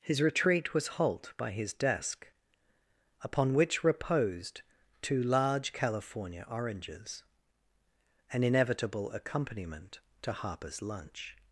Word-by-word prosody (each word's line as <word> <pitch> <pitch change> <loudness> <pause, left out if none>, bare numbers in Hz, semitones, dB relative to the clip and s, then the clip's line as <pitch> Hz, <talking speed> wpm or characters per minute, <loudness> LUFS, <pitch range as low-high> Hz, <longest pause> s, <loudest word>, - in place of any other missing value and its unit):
His 155 -4 +1
retreat 170 +2 +4
was 155 -2 +2
halt - - -1
by 110 - -3
his 105 -1 -4
desk, - - -1 0.9
upon 135 -2 +2
which 160 +4 +4
reposed 155 - +1 0.4
two 135 -3 +1
large 135 +2 +3
California 105 -7 -4
oranges, 115 -6 -7 1.1
an 125 0 +2
inevitable 120 -4 +2
accompaniment 95 - -6 0.2
to - - -3
Harper's - - -7
lunch. - - -9
125 Hz, 105 wpm, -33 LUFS, 105-145 Hz, 1.1 s, retreat